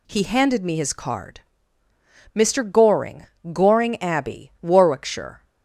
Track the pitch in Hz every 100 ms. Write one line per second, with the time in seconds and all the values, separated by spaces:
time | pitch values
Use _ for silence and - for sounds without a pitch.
0 | _ 214 190 240 277 240 180 160 139 -
1 | 139 110 - - _ _ _ _ _ _
2 | _ _ _ 208 220 - 220 214 220 170
3 | 113 135 - _ 170 160 196 220 233 233
4 | 180 156 131 107 135 _ 170 185 180 131
5 | - - 67 - _ _